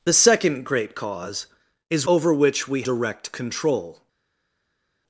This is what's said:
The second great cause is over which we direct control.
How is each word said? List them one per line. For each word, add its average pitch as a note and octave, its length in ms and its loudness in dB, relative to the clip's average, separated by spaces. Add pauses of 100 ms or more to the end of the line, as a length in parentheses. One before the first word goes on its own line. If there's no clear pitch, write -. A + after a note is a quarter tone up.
The E3+ 100 0
second D#3+ 520 4
great A#2+ 300 -4
cause G2 500 -8 (440)
is D3+ 180 0
over E3+ 260 4
which C#3+ 360 2
we C3+ 140 -2
direct A#2 500 -4
control. A#2 720 -4 (1080)